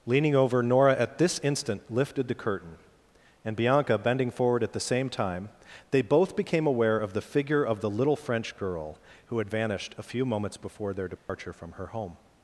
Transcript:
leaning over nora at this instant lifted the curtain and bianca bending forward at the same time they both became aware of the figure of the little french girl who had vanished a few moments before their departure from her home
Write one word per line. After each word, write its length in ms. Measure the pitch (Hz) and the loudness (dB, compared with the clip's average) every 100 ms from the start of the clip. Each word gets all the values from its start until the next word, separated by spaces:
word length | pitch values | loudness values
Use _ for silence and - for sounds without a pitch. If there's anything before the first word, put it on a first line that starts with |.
leaning 300 | - 131 156 | 2 2 4
over 280 | 139 131 123 | 4 4 2
nora 320 | 120 127 139 | 4 6 6
at 220 | 127 117 - | 4 0 2
this 220 | 175 - | 0 2
instant 520 | 143 143 - 98 - | -2 -2 -4 -6 -4
lifted 360 | 117 139 - 123 | -2 0 -2 -4
the 80 | |
curtain 420 | 117 117 95 85 80 _ _ _ _ _ _ | -2 -2 -4 -8 -20 _ _ _ _ _ _
and 100 | 110 | -8
bianca 420 | 110 117 139 135 107 | 0 4 4 4 2
bending 320 | 117 131 123 | 2 0 -2
forward 320 | - 123 120 | 0 0 2
at 100 | 110 | 0
the 60 | 104 | -4
same 300 | - 127 131 | -2 -2 -2
time 400 | - 101 90 104 - - - - | -2 -4 -4 -10 -16 -20 -20 0
they 100 | 135 | 0
both 340 | - 147 185 | 4 4 4
became 300 | - 196 165 | -2 0 0
aware 320 | 151 123 113 110 | 2 2 2 2
of 180 | 107 | 0
the 80 | 101 | -4
figure 420 | - 147 143 147 | -2 -2 0 0
of 180 | 120 107 | 0 0
the 80 | 104 | -2
little 260 | 104 139 143 | 0 0 0
french 400 | - 113 - - | -2 -4 -4 -8
girl 420 | 98 87 76 78 - - _ | -6 -6 -8 -14 -20 -20 _
who 140 | 117 | -4
had 100 | 104 | -2
vanished 440 | 110 110 98 - - | -2 -2 -4 -6 -12
a 60 | |
few 200 | - 117 | -8 -4
moments 340 | 131 107 104 - | -2 -2 -4 -8
before 360 | 98 - 104 | -14 -8 -6
their 140 | 98 92 | -6 -8
departure 460 | 87 - 95 - | -10 -10 -10 -10
from 200 | - 85 | -14 -16
her 140 | - 90 | -12 -10
home 280 | 113 95 82 _ _ | -10 -10 -14 _ _